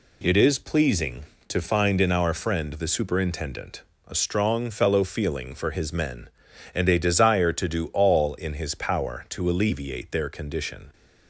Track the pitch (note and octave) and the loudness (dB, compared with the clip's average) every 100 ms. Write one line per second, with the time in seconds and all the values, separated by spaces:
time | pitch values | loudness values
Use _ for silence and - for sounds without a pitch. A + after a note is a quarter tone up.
0 | _ _ F2 F#2+ C3+ C#3 - D#3 D3+ F#2 | _ _ 2 6 4 4 0 2 2 2
1 | C#2+ B1 - _ _ F#2 - G#2+ G2+ F#2+ | -2 -8 -16 _ _ -4 0 2 2 4
2 | F2+ F2 E2+ E2 A2+ F#2 D2+ D2 D#2+ - | 2 4 2 0 -2 -2 -4 -6 -4 -2
3 | - F#2 F#2 - D2 A1+ G1+ - _ _ | 0 0 0 -2 -8 -8 -12 -18 _ _
4 | - - - G#2 G#2 A#2 A#2+ - G#2 G2+ | -8 -4 -2 0 0 0 -4 2 4 4
5 | F#2+ - G2 C#2 B1+ C#2 D#2+ E2 D#2 E2 | 2 0 -2 -2 -8 -6 -4 -4 -4 -4
6 | C#2+ A#1+ A#1+ _ _ - - - F2+ F2 | -4 -8 -16 _ _ -20 -8 0 2 4
7 | F2 F2 A2+ G#2 E2+ D#2+ F2 E2 D#2+ - | 4 4 4 4 2 0 -2 -2 -2 2
8 | G2+ E2+ D2+ C#2+ D#2+ D2 D2 - - F2 | 4 4 0 -4 -8 -6 -6 -6 -2 -2
9 | C2+ B1 - - F2 F2+ A2 C2 C#2 B1+ | -4 -8 -12 -4 0 2 0 -2 -6 -8
10 | - D#2+ C#2+ - D2 D#2+ - G1+ C#2 _ | -6 -4 -4 -8 -6 -6 -6 -10 -20 _
11 | _ _ | _ _